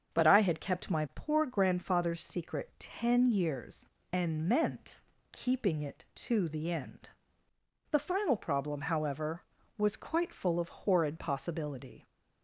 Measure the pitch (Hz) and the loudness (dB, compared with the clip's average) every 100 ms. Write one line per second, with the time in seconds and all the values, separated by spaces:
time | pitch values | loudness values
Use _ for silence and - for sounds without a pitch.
0 | _ 180 160 202 190 165 - 175 - 160 | _ 2 6 6 6 0 -2 -4 0 -2
1 | 156 - - 302 294 214 190 180 - 175 | -2 -6 0 2 2 2 2 2 2 0
2 | 170 170 - 175 - 147 - _ - - | 2 -4 -4 -6 -4 -6 -6 _ -14 -4
3 | 233 247 254 208 165 135 - - - _ | 2 4 4 4 2 -2 -8 -16 -20 _
4 | _ 180 170 156 160 269 226 131 - - | _ -2 0 0 2 2 2 -2 -12 -18
5 | _ _ _ - - 254 196 156 147 - | _ _ _ -6 -2 0 0 0 -4 -8
6 | - - - 226 170 151 160 165 110 - | -16 -14 -2 0 0 -2 -2 -4 -6 -14
7 | - _ _ _ _ _ _ _ _ 294 | -20 _ _ _ _ _ _ _ _ -2
8 | - 381 403 240 - 139 143 147 147 160 | 0 -2 0 0 2 0 0 -4 -2 0
9 | 151 139 151 170 _ _ _ - 208 - | 0 -2 -4 -4 _ _ _ 0 0 0
10 | - 330 349 - 180 170 170 - - 180 | -2 -2 -2 -2 0 0 -2 -4 2 4
11 | 151 160 - 139 - 156 151 143 135 - | 4 -2 -4 -2 -2 -4 -6 -6 -10 -16
12 | _ _ _ _ | _ _ _ _